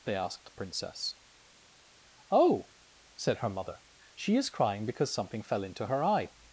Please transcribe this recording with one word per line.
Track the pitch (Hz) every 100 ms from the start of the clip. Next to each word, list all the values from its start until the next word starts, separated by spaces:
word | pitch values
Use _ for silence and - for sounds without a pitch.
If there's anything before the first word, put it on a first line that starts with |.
they | -
asked | 98 92 -
the | -
princess. | - 95 - 92 - - - - - - - - - - - - - -
"Oh," | 214 339 151 - - - - -
said | - - 113
her | 110
mother, | 95 92 - - - -
"she | - - 233
is | 269
crying | - 113 101 110
because | - 143
something | - 95 113
fell | - 107
into | 98 95 107
her | 135
eye." | 170 202 92 - -